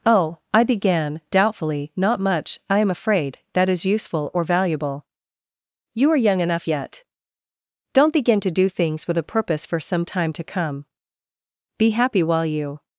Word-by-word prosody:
"Oh!" 175 -8 +3
I 220 +2 +7
began, 180 - 0
doubtfully, 160 -8 0
"not 200 +4 +1
much, 190 -5 -1
I 195 +1 +3
am 210 -2 +2
afraid, 180 - -1
that 185 0 +3
is 185 -1 0
useful 185 -7 -1
or 175 -1 0
valuable." 155 -5 -1 0.9
"You 275 +7 +3
are 270 -8 +3
young 190 -3 +2
enough 170 -1 -2
yet. 160 - -4 0.9
Don't 300 +4 +5
begin 240 -8 +3
to 190 - 0
do 185 +3 +3
things 165 -4 -2
with 170 0 -1
a 165 - 0
purpose 165 -6 -2
for 165 - -3
some 170 +2 -1
time 170 -4 -2
to 165 - -4
come. 150 -6 -5 0.9
Be 225 0 +4
happy 225 -5 +2
while 165 0 +1
you 150 -1 -4
180 Hz, 165 wpm, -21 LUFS, 160-210 Hz, 0.9 s, I